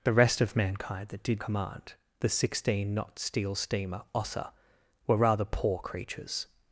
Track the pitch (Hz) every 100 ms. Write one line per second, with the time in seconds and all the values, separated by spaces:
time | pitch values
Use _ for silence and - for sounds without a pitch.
0 | - 113 120 - 113 - 95 101 - 95
1 | 101 - - 107 - 104 95 - - -
2 | _ _ - - 127 - - 101 101 104
3 | 101 - - - 101 98 - 104 95 90
4 | - - - - - _ _ _ _ _
5 | - 107 113 107 101 - 110 92 - 90
6 | - - - - - _ _